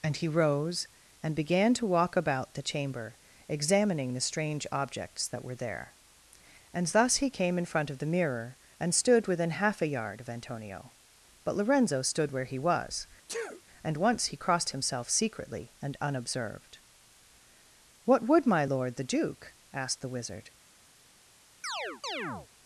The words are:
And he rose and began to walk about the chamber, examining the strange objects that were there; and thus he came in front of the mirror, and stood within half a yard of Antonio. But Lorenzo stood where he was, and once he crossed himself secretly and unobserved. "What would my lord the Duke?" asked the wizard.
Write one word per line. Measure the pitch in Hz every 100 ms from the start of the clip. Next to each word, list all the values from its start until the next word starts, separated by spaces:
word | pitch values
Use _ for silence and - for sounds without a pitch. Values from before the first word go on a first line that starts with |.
And | 156 139
he | 165
rose | 156 156 143 160 175 - - - -
and | 156
began | 151 151 180 220
to | 247
walk | 220 170 175
about | 185 156 135 -
the | -
chamber, | - 151 139 127 113 - - - -
examining | 151 147 196 208 160 127
the | 127
strange | - 165 156 151 -
objects | 139 131 - 87 - -
that | 120
were | 127
there; | 123 120 73 - - - - - - - - -
and | 175 170
thus | 208 247 -
he | 277
came | - 180 180
in |
front | 175 160 147
of | 135
the | 147
mirror, | 175 165 120 117 - - -
and | 170
stood | - - 233 202
within | 170 170
half | 160 208 202
a | 156
yard | 135 107 110
of | 120
Antonio. | 120 - 117 107 92 - - - - - -
But | -
Lorenzo | - 208 285 208 135
stood | 135 - 147
where | 131
he | 127 127
was, | 160 151 - - - - - 466 427 359 - -
and | -
once | 151 208 247 -
he | -
crossed | - 170 -
himself | 139 - 127 120
secretly | - 220 - - 113 117 -
and | 139 135
unobserved. | 143 135 120 131 110 - - - - - - - - - - - - - - _
"What | - 254
would | 226 330 254
my | 175
lord | 139 135 127
the | 120
Duke?" | 131 269 - - - - -
asked | 139 131 -
the | 131
wizard. | 123 110 98 - - _ _ - _ - - - - - - - 784 523 - 539 330 190 220 - _